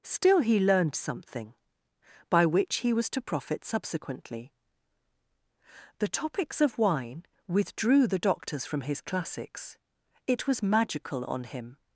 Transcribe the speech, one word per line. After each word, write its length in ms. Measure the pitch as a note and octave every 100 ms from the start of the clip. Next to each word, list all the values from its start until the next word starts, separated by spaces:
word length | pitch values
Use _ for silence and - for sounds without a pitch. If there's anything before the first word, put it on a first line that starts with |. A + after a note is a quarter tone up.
Still 360 | - - F#4 F#4+
he 200 | A3+ G#3+
learned 360 | F#3+ F#3+ D#3+
something, 580 | - - A#2+ - A#2+ A2 - _ _ _ _ _ - _
by 160 | F3
which 320 | E3+ E3+ - -
he 160 | A#3+
was 160 | A3+ -
to 100 | -
profit 420 | - D3 - -
subsequently. 880 | - A3 - D#3 - C3 - A#2 A#2+ _ _ _ _ _ _ _ _ _ _ _ _ - - _
The 80 | G3+
topics 540 | - D4+ - E4+ -
of 160 | D4 -
wine 480 | G#3+ D3 A#2+ C#3 - _ -
withdrew 600 | F3+ G3 - A3 C#4 A#3
the 120 | F3+
doctors 460 | G3+ E3+ - C#3+
from 160 | - D3
his 200 | B2+ D3
classics; 760 | - F#3 E3+ - - - - - _ _ _ _ -
it 200 | B3 -
was 160 | C4
magical 600 | G3 A3 A3 D3 - C3
on 180 | B2+ B2+
him. 340 | A#2+ B2+ A#2 - _